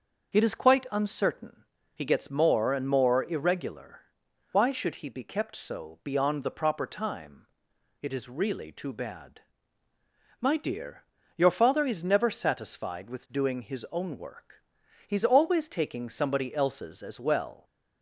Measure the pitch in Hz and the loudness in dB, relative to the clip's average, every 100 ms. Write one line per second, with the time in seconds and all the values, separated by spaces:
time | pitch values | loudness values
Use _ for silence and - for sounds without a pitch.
0 | _ _ _ 202 214 - 254 269 - 208 | _ _ _ 2 4 4 4 4 2 -2
1 | 208 - 185 - - _ _ _ _ - | 2 4 2 0 -16 _ _ _ _ -8
2 | 139 135 - 139 160 120 117 135 135 139 | 0 0 0 2 4 4 2 0 0 2
3 | 127 127 123 160 160 185 131 71 67 - | 4 2 0 -2 0 -2 -4 -10 -18 -20
4 | _ _ _ _ _ 190 247 254 170 - | _ _ _ _ _ 2 2 0 -4 -6
5 | 143 127 113 196 220 - - 101 80 82 | -10 -10 -8 -6 -4 -2 -2 -4 -10 -12
6 | - 135 139 147 131 - 156 151 131 - | -4 0 0 0 -4 -2 -2 -2 -6 -4
7 | 214 104 76 69 _ _ _ _ _ _ | -6 -6 -12 -20 _ _ _ _ _ _
8 | 139 131 120 131 214 98 80 - 143 113 | -6 -4 -6 -4 -4 -4 -8 -8 -8 -6
9 | 120 87 67 - _ _ _ _ _ _ | -8 -8 -18 -20 _ _ _ _ _ _
10 | _ _ _ _ 254 302 156 92 73 - | _ _ _ _ -2 0 -2 -4 -8 -12
11 | _ _ _ - 175 - 240 277 285 185 | _ _ _ 4 4 6 4 4 0 -2
12 | 175 196 226 - 160 127 110 - 98 87 | 2 2 4 2 0 0 -2 -2 -4 -6
13 | 104 123 - 135 135 127 117 131 - 170 | -8 -10 -6 0 0 -2 -6 -8 -4 -4
14 | 185 110 78 - _ - _ _ _ _ | -4 -6 -10 -14 _ -20 _ _ _ _
15 | _ 202 220 254 330 349 302 - 151 123 | _ 0 6 6 6 0 0 -2 -2 -2
16 | 120 - 143 135 127 143 139 - 82 85 | -4 -2 0 0 -2 0 0 0 -6 -8
17 | 101 - 127 139 65 - _ _ _ _ | -6 -4 0 0 -2 -12 _ _ _ _